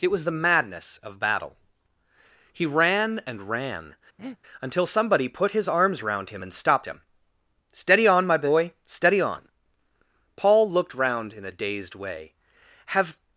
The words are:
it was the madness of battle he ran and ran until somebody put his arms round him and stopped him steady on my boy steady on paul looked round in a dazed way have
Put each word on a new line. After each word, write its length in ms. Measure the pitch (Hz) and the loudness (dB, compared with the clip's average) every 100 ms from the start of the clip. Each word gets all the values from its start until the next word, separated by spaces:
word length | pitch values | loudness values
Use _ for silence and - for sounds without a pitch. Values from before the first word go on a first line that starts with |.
it 80 | 180 | 0
was 140 | 190 | 0
the 80 | 156 | -2
madness 680 | 160 170 165 113 87 - - | 0 2 2 0 -10 -12 -12
of 160 | 110 98 | -14 -4
battle 360 | 107 101 73 _ _ _ _ _ _ _ _ _ _ | -2 -2 -4 _ _ _ _ _ _ _ _ _ _
he 140 | - | -4
ran 560 | 165 147 170 196 220 220 | 0 2 4 2 0 -4
and 220 | - 113 98 | -8 -12 -4
ran 480 | 117 135 90 80 - _ _ 240 240 - - | -4 -4 -8 -12 -20 _ _ -16 -16 -20 -12
until 260 | 135 175 175 | -4 0 2
somebody 420 | 214 220 165 127 | 0 2 0 0
put 240 | - 196 | -2 -2
his 160 | 214 180 | 0 -2
arms 340 | 165 190 170 | 2 2 0
round 280 | 110 101 98 | -4 -4 -6
him 140 | 104 | -12
and 100 | 92 | -12
stopped 360 | - - 139 | -4 2 2
him 180 | - - _ _ _ _ _ _ _ | 0 -14 _ _ _ _ _ _ _
steady 340 | - - 196 220 | -8 2 4 6
on 200 | 180 185 | 4 4
my 120 | 156 | 0
boy 360 | 143 156 170 _ - | 4 2 0 _ -18
steady 340 | - 165 196 | 0 2 2
on 280 | 139 78 _ _ _ _ _ _ _ _ _ - | -2 -6 _ _ _ _ _ _ _ _ _ 0
paul 340 | 196 214 220 | 4 6 4
looked 240 | 175 170 | 0 -2
round 380 | 127 131 120 110 | -2 0 0 -6
in 140 | 104 98 | -12 -14
a 60 | |
dazed 420 | 92 104 104 92 | -6 -6 -6 -10
way 400 | 98 98 82 80 _ _ _ _ _ - | -10 -10 -10 -14 _ _ _ _ _ -2
have 300 | 196 175 - _ | -2 -2 -8 _